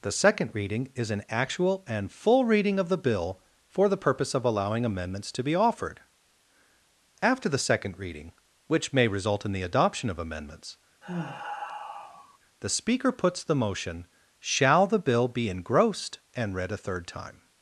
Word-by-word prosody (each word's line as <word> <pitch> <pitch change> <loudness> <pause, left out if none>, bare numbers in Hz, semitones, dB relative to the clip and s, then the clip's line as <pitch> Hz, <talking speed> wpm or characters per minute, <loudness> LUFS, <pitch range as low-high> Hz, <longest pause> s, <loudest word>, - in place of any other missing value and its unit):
The 100 - -4
second 200 - +3
reading 105 +5 -4
is 120 -3 -3
an 100 -1 -3
actual 180 +11 0
and 105 -4 -5
full 250 +5 +4
reading 205 -4 +3
of 190 -2 0
the 190 - +2
bill 100 - -2 0.3
for 195 +2 +3
the 195 -2 -1
purpose 140 -1 +1
of 135 -3 0
allowing 110 -1 0
amendments 100 -2 -5
to 125 - -3
be 150 - 0
offered. 230 +5 +1 1.2
After 255 -3 +3
the 135 - 0
second 100 -6 0
reading, 85 -4 -11 0.3
which 160 0 0
may 125 -3 +6
result 100 0 -2
in 105 - -3
the 95 -1 -4
adoption 90 -1 +1
of - - -7
amendments, 80 -2 -11 1.8
the - - -6
Speaker 255 +3 +2
puts 180 -5 -1
the 160 - 0
motion, 90 -8 -3 0.3
"Shall 155 +8 +5
the 220 +1 +2
bill 125 - +2
be 120 -2 -3
engrossed 180 - +1 0.2
and 110 -6 -4
read 95 +2 -4
a 105 - -4
third 90 -3 -7
time?" - - -13
120 Hz, 165 wpm, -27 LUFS, -, 1.8 s, may